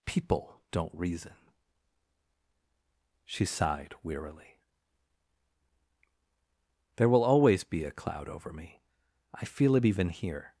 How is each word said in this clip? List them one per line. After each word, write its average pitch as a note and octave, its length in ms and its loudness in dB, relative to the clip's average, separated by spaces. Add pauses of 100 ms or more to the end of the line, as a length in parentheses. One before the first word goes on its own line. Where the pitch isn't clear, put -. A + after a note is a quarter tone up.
"People - 560 -4 (100)
don't E2 220 -4
reason." E2+ 400 -6 (1900)
She - 200 -4
sighed D2+ 580 -4
wearily. D#2 540 -10 (2500)
"There A#2+ 120 4
will B2 140 6
always B2+ 400 6
be E2 200 -6
a D2 80 -8
cloud D2 360 -10
over - 240 -12
me D#2+ 300 -16 (520)
I - 120 -12
feel C3+ 300 2
it A#2+ 100 4
even F#2+ 240 2
here. E2 400 -8 (100)